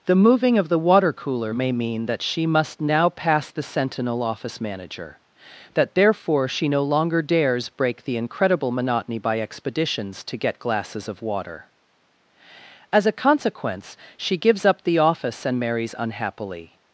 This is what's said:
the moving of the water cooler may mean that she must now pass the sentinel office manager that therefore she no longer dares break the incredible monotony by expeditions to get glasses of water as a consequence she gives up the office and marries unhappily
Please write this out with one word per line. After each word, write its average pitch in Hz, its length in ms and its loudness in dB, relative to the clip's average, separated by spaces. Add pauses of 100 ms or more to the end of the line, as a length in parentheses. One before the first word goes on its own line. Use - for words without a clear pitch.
the 185 100 4
moving 233 420 6
of 185 100 2
the 165 120 2
water 180 340 4
cooler 117 400 -4
may 127 220 0
mean 117 320 -2
that 110 160 -4
she - 240 -4
must 156 340 0
now 151 300 2
pass 156 420 0
the 143 120 -6
sentinel 123 600 -4
office 113 380 -6
manager 92 580 -10 (540)
that 147 200 2
therefore 180 540 4
she 147 220 -2
no 143 140 2
longer 160 380 2
dares 143 460 0
break - 360 -4
the 127 120 -4
incredible 139 560 0
monotony 120 480 -2
by 110 220 -2
expeditions 110 840 -6
to - 140 -10
get 110 220 -4
glasses 107 500 -4
of 101 120 -10
water 95 480 -8 (1200)
as 196 120 4
a 220 60 4
consequence 202 880 -2 (180)
she - 220 -4
gives 214 260 2
up 190 200 2
the 170 140 2
office 156 480 0
and 127 140 0
marries 117 380 -2
unhappily 101 800 -8 (140)